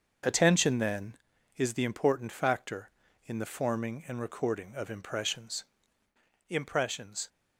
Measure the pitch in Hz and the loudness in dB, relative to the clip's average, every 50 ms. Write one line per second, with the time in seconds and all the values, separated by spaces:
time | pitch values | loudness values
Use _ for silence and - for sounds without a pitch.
0 | _ _ _ _ - 135 - - 170 170 175 175 - 156 127 120 113 107 104 101 | _ _ _ _ -2 0 4 8 8 8 8 8 4 4 4 2 0 0 0 -4
1 | 98 110 117 - _ _ _ _ _ _ _ - 135 120 113 - 123 120 113 - | -6 -10 -14 -16 _ _ _ _ _ _ _ -2 -2 0 2 0 0 0 0 4
2 | - 143 135 123 120 113 - - 139 131 123 - _ - 107 98 101 - _ _ | 4 4 4 4 -2 -10 -4 0 2 2 2 2 _ -8 -8 -8 -10 -14 _ _
3 | _ _ _ _ _ - 117 113 107 - - - 135 120 117 113 113 113 113 139 | _ _ _ _ _ -8 -6 -4 -4 -6 -4 -2 0 0 0 0 -2 -4 -6 -8
4 | - - 127 120 117 117 - - - 120 110 98 90 95 123 139 110 117 110 101 | -10 -8 -8 -6 -6 -8 -4 -2 0 0 0 -2 -4 -10 -8 -8 -8 -8 -8 -10
5 | 95 - - 110 107 - - 120 113 113 - - - _ _ _ _ _ _ _ | -8 -4 -4 -2 -2 -2 -6 -6 -10 -10 -10 -10 -10 _ _ _ _ _ _ _
6 | _ _ _ _ _ _ _ _ _ _ 180 151 143 - - 156 131 120 - - | _ _ _ _ _ _ _ _ _ _ -4 -4 -4 0 0 0 0 0 -4 -10
7 | 113 98 107 - - - _ _ _ _ _ | -10 -10 -8 -10 -10 -10 _ _ _ _ _